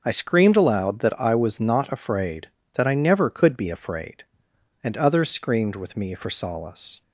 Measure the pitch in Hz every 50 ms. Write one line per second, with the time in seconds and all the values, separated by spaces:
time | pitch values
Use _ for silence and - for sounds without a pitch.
0 | _ 120 - - - - - 175 185 208 208 214 185 135 107 98 92 98 101 113
1 | - 110 - - 120 117 113 117 117 110 - - 113 113 117 131 139 - - -
2 | - - 107 98 95 87 80 80 - _ _ _ _ _ _ - 127 131 135 143
3 | 147 165 190 196 175 117 _ - 170 165 131 - 101 87 85 - - - 87 80
4 | 80 - - - - _ _ _ _ _ _ _ _ _ _ _ - 120 107 -
5 | 151 143 156 170 160 - - - - - 120 113 110 104 98 98 92 - - 107
6 | 101 92 92 - - 92 - - - 90 85 82 82 80 - - - - - -
7 | _ _